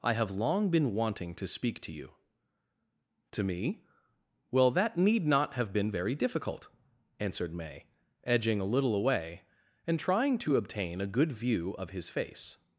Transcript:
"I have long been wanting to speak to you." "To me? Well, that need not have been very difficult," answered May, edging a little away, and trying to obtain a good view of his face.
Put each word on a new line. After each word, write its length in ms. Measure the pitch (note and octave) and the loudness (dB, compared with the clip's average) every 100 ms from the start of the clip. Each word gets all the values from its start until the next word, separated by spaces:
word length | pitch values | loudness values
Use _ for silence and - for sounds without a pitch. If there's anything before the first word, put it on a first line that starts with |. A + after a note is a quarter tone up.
"I 100 | A#2+ | 0
have 180 | A2+ G#2 | 0 0
long 380 | F#2+ A#2+ F#3+ G#3 | 0 0 2 2
been 240 | E3 C#3 | 2 2
wanting 420 | G2+ A2+ G#2+ F2 | 2 0 -2 -8
to 120 | E2+ F#2+ | -6 -6
speak 320 | - A#2+ - | -2 -4 -4
to 100 | - | -10
you." 240 | D#2+ C2 _ _ _ _ _ _ _ _ _ _ _ _ | -10 -12 _ _ _ _ _ _ _ _ _ _ _ _
"To 120 | - | -2
me? 400 | F#2+ F2+ A#2+ A3+ _ _ _ _ _ _ _ | -2 0 -4 -4 _ _ _ _ _ _ _
Well, 180 | F3 B2+ | 4 4
that 260 | C#3 A3+ E3+ | 4 0 2
need 280 | F#3+ A3+ D3+ | 4 4 4
not 280 | C#3+ D3 | 4 2
have 200 | B2+ G#2+ | -2 0
been 180 | G2+ G#2 | 0 0
very 240 | G2 F#2+ D3 | 0 -2 0
difficult," 540 | A#3+ D#3+ - - - _ _ _ _ _ | -2 -2 -4 -6 -12 _ _ _ _ _
answered 340 | G#2 - F2 | -4 -2 -4
May, 340 | E2+ D#2 C#2+ _ _ _ _ | -4 -8 -12 _ _ _ _
edging 380 | B2+ A#2+ A2 G#2 | 0 2 2 0
a 40 | |
little 300 | G2 B2+ C3+ | 2 2 2
away, 480 | G2+ A#2+ A2+ E2 E2+ _ _ _ _ | 2 2 0 -2 -12 _ _ _ _
and 140 | - E3 | -4 -2
trying 380 | - G3 C#4 B3+ | 2 2 2 0
to 160 | - | 2
obtain 460 | C3 G2+ G#2+ F2+ F2+ | 2 2 -4 -2 -2
a 60 | G2 | -2
good 240 | G#2+ D#3+ | 2 0
view 400 | G#2+ B2 G2+ F2 | 0 0 0 0
of 160 | G2+ F#2 | -6 -6
his 200 | F#2+ - | -6 -6
face. 520 | D3 - - - - _ | -6 -6 -8 -12 -12 _